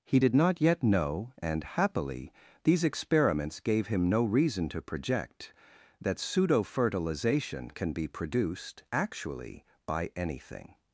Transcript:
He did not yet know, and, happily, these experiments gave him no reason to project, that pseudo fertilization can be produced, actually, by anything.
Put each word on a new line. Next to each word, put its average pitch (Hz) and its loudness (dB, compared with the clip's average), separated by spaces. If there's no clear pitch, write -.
He - 2
did 127 4
not 175 4
yet 165 2
know, 98 2
and, 80 -2
happily, 73 -4
these 165 4
experiments 113 0
gave 110 0
him 90 2
no 113 4
reason 107 0
to 80 -6
project, - -6
that 95 0
pseudo 165 2
fertilization 95 -2
can 85 -4
be 78 -4
produced, 87 -4
actually, 71 -6
by 80 -4
anything. 78 -8